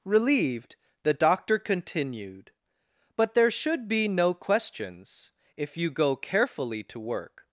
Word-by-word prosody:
Relieved, 210 - +2 0.3
the 150 - +4
doctor 175 +8 +3
continued: 130 - -5 0.6
"But 225 0 +2
there 235 0 +6
should 255 -2 -1
be 220 -1 +2
no 180 -3 +2
questions 175 - -3 0.2
if 145 +1 -7
you 170 -1 -1
go 140 -1 +2
carefully 130 - -1
to 115 - -12
work. 115 +2 -8
175 Hz, 130 wpm, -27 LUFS, 130-220 Hz, 0.6 s, there